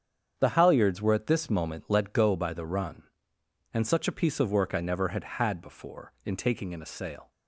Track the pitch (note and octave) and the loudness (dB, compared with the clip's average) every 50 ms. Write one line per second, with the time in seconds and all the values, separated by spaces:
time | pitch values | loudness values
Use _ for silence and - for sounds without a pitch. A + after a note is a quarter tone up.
0 | _ _ _ _ _ _ _ _ C3 A#2+ - D#3+ F3 F3+ E3 B2 G#2+ G2+ F2+ F#2+ | _ _ _ _ _ _ _ _ 0 2 4 6 6 6 6 6 4 4 2 2
1 | G#2 G#2+ G#2+ G#2+ - - D#3 D#3 - - G#2+ F2+ E2+ D#2+ D#2+ E2 - - G#2 G#2 | 2 2 2 2 2 0 0 0 2 0 0 0 0 -2 -4 -8 -2 0 2 2
2 | G#2 G2+ _ A#2 A2 G#2+ G2 E2+ F2 E2 E2 E2+ E2 D#2+ F2+ G2 F#2+ F2 C#2 - | 2 2 _ 2 4 4 2 0 -2 -4 -4 -6 -6 -4 -2 -2 -4 -4 -8 -14
3 | _ _ _ _ _ _ _ _ _ _ _ _ _ _ - A2+ A2 - E3 E3 | _ _ _ _ _ _ _ _ _ _ _ _ _ _ -2 -2 0 0 0 0
4 | - - - - - D#3 - - C3 G2 G#2 G2+ F#2+ - - F2 F2 F2 F2+ F2+ | 0 -4 -2 0 -2 -2 0 0 -2 2 2 0 0 0 -2 -4 -2 -2 -2 -2
5 | F#2+ F2+ F#2 G#2+ - - - - B2 A2 G2 E2+ - F2 - - - C#2+ - D2 | -2 -2 -2 -6 -8 -8 -4 -2 -2 -2 -2 -6 -10 -18 -18 -16 -16 -14 -14 -14
6 | - - _ _ _ G2+ F#2+ - - A#2+ A#2+ - G#2 F2+ F2 E2 D#2+ - - - | -16 -18 _ _ _ -6 -6 -2 -2 -2 -2 -2 -6 -8 -8 -8 -10 -12 -10 -8
7 | F#2+ E2 D2 - - _ _ _ _ | -8 -8 -8 -12 -16 _ _ _ _